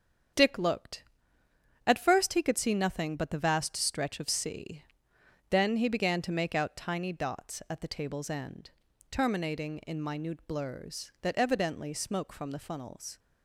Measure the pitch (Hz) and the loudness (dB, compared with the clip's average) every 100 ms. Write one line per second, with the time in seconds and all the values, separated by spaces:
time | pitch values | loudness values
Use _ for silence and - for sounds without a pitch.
0 | _ _ _ - 277 - 175 - - - | _ _ _ 6 6 6 2 0 -6 -16
1 | - _ _ _ _ _ _ _ - 247 | -16 _ _ _ _ _ _ _ 2 4
2 | - 381 - 349 294 - 233 202 190 - | 6 6 6 2 2 2 2 2 0 0
3 | 156 151 156 156 160 156 151 - - - | -4 -2 -4 0 2 2 0 -2 -2 -2
4 | 143 - 151 - - - - 156 - _ | -6 -4 -2 -2 -2 -8 -12 -16 -18 _
5 | _ _ _ _ _ 190 202 226 240 226 | _ _ _ _ _ 4 4 4 2 2
6 | 185 175 170 170 170 156 151 - - 175 | 2 2 0 0 0 0 0 -4 -4 -4
7 | 185 165 139 117 - - - 160 - - | -4 -4 -4 -6 -10 -14 -8 -8 -8 -6
8 | 143 143 147 147 131 - - _ _ _ | -4 -4 -4 -6 -6 -12 -18 _ _ _
9 | _ - 262 196 160 156 151 151 - 160 | _ 0 2 2 -2 -2 -6 -8 -6 -4
10 | 151 147 160 160 - 151 139 123 - - | -2 -4 -4 -8 -6 -4 -4 -6 -10 -12
11 | - _ 180 - 247 247 165 - 147 151 | -12 _ -2 2 2 4 0 -2 -6 -6
12 | - 190 - - 143 139 - 156 123 - | -4 -4 -4 -8 -8 -8 -8 -8 -8 -12
13 | - - _ _ | -14 -14 _ _